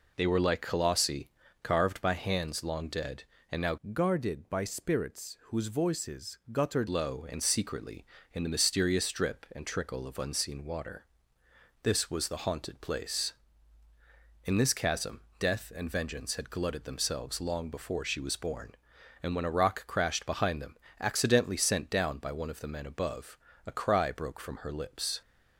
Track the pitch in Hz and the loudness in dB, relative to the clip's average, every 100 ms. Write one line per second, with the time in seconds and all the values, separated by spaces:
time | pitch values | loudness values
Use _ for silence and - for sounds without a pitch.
0 | _ - 90 90 90 85 - 85 85 87 | _ 0 4 6 6 4 2 4 4 4
1 | - - - _ - _ - 85 95 - | 2 -2 -8 _ -20 _ 2 4 4 4
2 | 92 90 95 92 80 73 82 80 82 82 | 0 0 0 0 0 -4 -2 -4 -2 -4
3 | 73 69 - _ _ 82 85 80 101 110 | -4 -8 -14 _ _ -2 0 -2 -4 0
4 | 180 180 117 71 - 98 98 - - 143 | 2 2 0 -4 -4 -2 -2 -4 0 0
5 | 71 - - - - 113 110 117 175 160 | 0 -6 -14 -14 -4 -2 0 0 2 0
6 | - 69 - - - 120 147 139 110 87 | -6 -8 -12 -16 -6 -2 0 0 2 2
7 | 151 131 - - - - - 65 53 50 | 0 -4 -8 -2 2 2 0 -4 -6 -12
8 | - - - 92 85 80 - 95 90 90 | -14 -20 -8 -2 0 4 4 4 4 4
9 | - - 85 - - - - - - 65 | 2 0 -2 -2 -12 -10 -6 -4 -4 -6
10 | 65 65 69 73 - 69 73 82 - - | -6 -4 -4 -2 -4 -6 -6 -6 -6 -12
11 | _ _ _ _ _ - - _ - 98 | _ _ _ _ _ -20 -20 _ 2 2
12 | - 82 - 85 - 80 - - - 71 | 2 -2 -2 -2 -2 -2 -6 -10 -4 -4
13 | - - - - _ _ _ - - - | -2 -4 -4 -6 _ _ _ -20 -20 -20
14 | - - - - - 98 135 - 85 - | -20 -20 -20 -10 0 4 4 2 2 0
15 | - - - _ 90 98 - - 87 90 | -4 -8 -18 _ 0 0 -4 -8 -2 -2
16 | 80 71 64 - - 90 87 76 - 65 | -2 -6 -4 -6 -4 -2 -2 -2 -8 -2
17 | - 69 62 - 85 85 82 71 - 85 | -2 -2 -4 -4 -2 -2 -2 -8 -4 -4
18 | 65 76 67 - 85 65 55 - _ - | -2 -4 -2 -2 -2 -4 -8 -16 _ -20
19 | - - 87 90 85 85 95 - - - | -20 -6 -2 0 2 4 4 2 -2 2
20 | 85 - - 87 98 78 73 - - - | 2 0 -2 2 2 2 -6 -14 -20 -4
21 | 104 - 117 120 104 92 - 92 76 95 | -2 2 6 6 4 0 2 2 2 0
22 | 85 69 69 73 80 76 73 73 69 69 | 2 -2 -6 -4 -4 -6 -8 -6 -8 -2
23 | 87 62 - - - - - - - 101 | -2 -2 -12 -20 -20 -12 -8 -2 4 4
24 | 73 65 73 - - 69 73 76 73 - | 4 -2 -6 -6 -10 -8 -6 -6 -6 -4
25 | - - _ _ _ | -4 -4 _ _ _